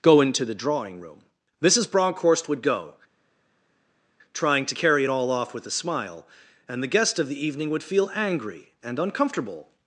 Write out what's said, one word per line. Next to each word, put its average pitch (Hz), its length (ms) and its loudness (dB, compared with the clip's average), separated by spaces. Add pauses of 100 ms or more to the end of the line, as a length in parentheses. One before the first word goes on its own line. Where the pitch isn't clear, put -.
Go 156 180 10
into 135 260 2
the 110 100 -6
drawing 110 440 -6
room." 82 260 -18 (360)
Missus 190 260 4
Bronckhorst 175 640 2
would 143 140 -4
go, 110 320 -2 (1400)
trying 143 320 0
to - 80 -6
carry 147 340 2
it 135 60 2
all 131 220 0
off 123 240 -2
with 117 120 -10
a - 120 -6
smile; 107 480 -6 (420)
and 127 140 -4
the 135 120 -2
guest 220 240 2
of 143 120 0
the 143 160 -4
evening 151 240 -4
would 151 140 -2
feel 196 300 0
angry 143 600 -4 (100)
and 123 160 -6
uncomfortable. 156 680 -4 (180)